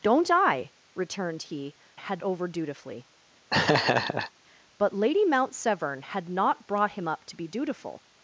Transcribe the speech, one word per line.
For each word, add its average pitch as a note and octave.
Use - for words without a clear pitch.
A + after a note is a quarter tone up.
"Don't D4
I!" C4+
returned F3
he, C#3+
had F#3+
over F3+
dutifully. D3
But G3+
Lady C4+
Mount C4+
Severn D#3
had F#3
not F#3+
brought G3+
him F3
up D#3
to -
be E3+
dutiful. C4